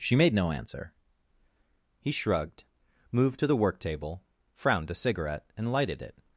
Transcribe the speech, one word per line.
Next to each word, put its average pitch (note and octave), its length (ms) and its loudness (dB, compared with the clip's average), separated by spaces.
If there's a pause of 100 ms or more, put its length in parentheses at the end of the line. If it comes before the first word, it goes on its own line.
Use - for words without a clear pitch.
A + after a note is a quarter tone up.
She - 140 2
made D3 200 6
no F2 180 2
answer. - 420 -8 (1040)
He C#3+ 120 -4
shrugged, D#2+ 520 -2 (480)
moved C3 280 2
to D3+ 80 0
the D3 80 4
work G#2 240 2
table, D#2 420 -6 (320)
frowned E2+ 380 0
a - 20 -4
cigarette E2 640 -4
and A2+ 160 -4
lighted B2 300 -2
it. A#1+ 140 -14 (200)